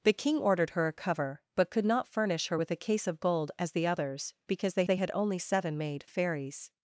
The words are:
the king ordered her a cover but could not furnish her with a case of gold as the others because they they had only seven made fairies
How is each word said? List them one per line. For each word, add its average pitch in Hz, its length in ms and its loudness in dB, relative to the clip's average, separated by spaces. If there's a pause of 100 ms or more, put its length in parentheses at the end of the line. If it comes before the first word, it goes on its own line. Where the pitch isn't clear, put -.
the 214 100 6
king 302 260 0
ordered 175 320 4
her 165 160 0
a 156 60 -2
cover 147 500 -4 (120)
but 185 160 2
could 214 140 0
not 226 220 2
furnish 196 420 -2
her 165 100 0
with 165 140 -2
a 170 40 0
case 214 320 -2
of 165 120 -4
gold 170 400 0
as 175 140 -2
the 165 120 0
others 147 480 -4 (140)
because 196 260 -2
they 185 120 2
they 185 120 4
had 190 180 -2
only 202 240 0
seven 165 400 -2
made 147 280 -4
fairies 151 680 -4 (180)